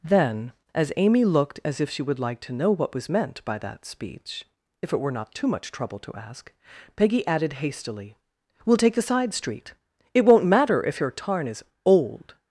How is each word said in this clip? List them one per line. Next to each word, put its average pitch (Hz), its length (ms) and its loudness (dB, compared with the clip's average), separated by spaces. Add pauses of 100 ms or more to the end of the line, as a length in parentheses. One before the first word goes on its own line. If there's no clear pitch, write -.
Then, 123 500 0 (220)
as 151 220 0
Amy 226 280 4
looked 151 400 2
as 151 160 -4
if 147 100 0
she - 120 -8
would 131 160 -4
like 120 220 -6
to - 120 -12
know 147 180 0
what 165 240 -2
was 131 160 -8
meant 180 360 -4
by 107 140 -6
that 104 260 -12
speech, - 600 -14 (380)
if - 100 -6
it - 80 -2
were 139 100 -2
not 113 240 -10
too - 120 -4
much - 240 -2
trouble 113 300 -8
to - 140 -14
ask, 107 380 -16 (420)
Peggy 214 320 2
added 160 280 -2
hastily," 113 640 -10 (480)
We'll 233 120 4
take 233 180 4
the 233 80 0
side 247 300 -2
street. - 420 -10 (400)
It 247 100 4
won't 220 200 8
matter 202 400 2
if - 160 -4
your 135 100 -2
tarn 180 360 -6
is 113 180 -10 (200)
old." 170 500 4 (160)